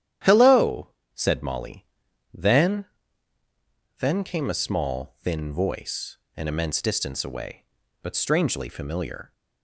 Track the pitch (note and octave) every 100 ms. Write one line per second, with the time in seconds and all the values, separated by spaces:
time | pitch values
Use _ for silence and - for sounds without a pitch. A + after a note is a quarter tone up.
0 | _ _ - G#3+ B3+ B3+ F2 B1+ - _
1 | _ - - C#2+ C#2 B1 A#1 - _ _
2 | _ _ _ - F#2+ B2+ F3+ G#3 G3 _
3 | _ _ _ _ _ _ _ _ _ _
4 | B2+ F#3 G2 - B2+ E2+ - F#2+ C#2+ C2
5 | C2+ _ F#2 D#2+ D2+ D2 F#2+ B1+ - -
6 | - - _ - D#2 D#2 E2 - A2 -
7 | D2 C2+ D2 B1 G#1 - _ _ _ _
8 | F2 - - D#3+ E3 - B1 - C#2+ E2+
9 | D2+ - - _ _ _